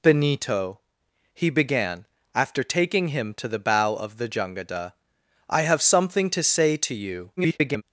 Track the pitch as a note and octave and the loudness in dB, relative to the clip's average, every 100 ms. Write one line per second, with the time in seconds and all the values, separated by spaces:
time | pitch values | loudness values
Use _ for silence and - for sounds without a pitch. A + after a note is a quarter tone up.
0 | E3 D3+ D3 C#3 - G#2 F#2+ G2 _ _ | 6 6 2 0 -2 -4 -4 -10 _ _
1 | _ _ _ - E3+ C#3+ C3+ C3+ F#2+ F2 | _ _ _ -4 0 0 0 0 -2 -6
2 | - _ _ A#2 C3+ - B2+ F3 F3+ G3+ | -14 _ _ -2 0 -2 -2 0 0 0
3 | F3 C#3+ G#2+ G#2+ A#2+ G#2+ G2+ G#2+ G#2+ G#2+ | -2 -4 -6 -8 -6 -4 0 2 2 -2
4 | G#2+ A2 A#2 A2 F#2+ F#2 F2+ F2+ F2+ _ | -8 -8 -6 -4 -6 -8 -8 -8 -8 _
5 | _ _ _ _ - D#3 D#3+ D#3 - F3+ | _ _ _ _ -2 0 2 2 6 4
6 | F3+ G3 F#3+ F3+ D#3 - D#3 D3+ - A2+ | 4 -2 -2 0 0 2 2 2 -4 -6
7 | G2+ F2+ F2+ - F3 - C#3 G#2+ - | -6 -8 -8 -2 -2 0 -2 -2 -6